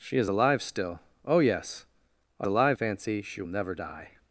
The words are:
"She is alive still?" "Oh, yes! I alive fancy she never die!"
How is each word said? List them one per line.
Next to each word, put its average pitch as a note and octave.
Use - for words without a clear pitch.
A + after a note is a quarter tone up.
"She -
is G2+
alive A#2+
still?" F2
"Oh, D#3+
yes! G#2+
I G#2+
alive A#2+
fancy G#2+
she G2+
never F#2
die!" D#2